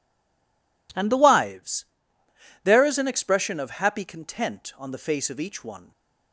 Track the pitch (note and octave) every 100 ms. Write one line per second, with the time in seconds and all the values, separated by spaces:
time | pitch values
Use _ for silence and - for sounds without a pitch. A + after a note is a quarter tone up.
0 | _ _ _ _ _ _ _ _ _ F#3
1 | G#3 C4 C#4+ G#3 G#2+ F#2+ - - - _
2 | _ _ _ _ - _ F3+ A3+ D4 C#4
3 | C4+ - - F#3+ - E3+ C3 - G3+ G#3+
4 | F3+ D#3+ D#3 - A3 G#2+ - - C3+ B2+
5 | - D3 B2+ C3 F3+ - A2+ F#2+ F2 _
6 | _ _ _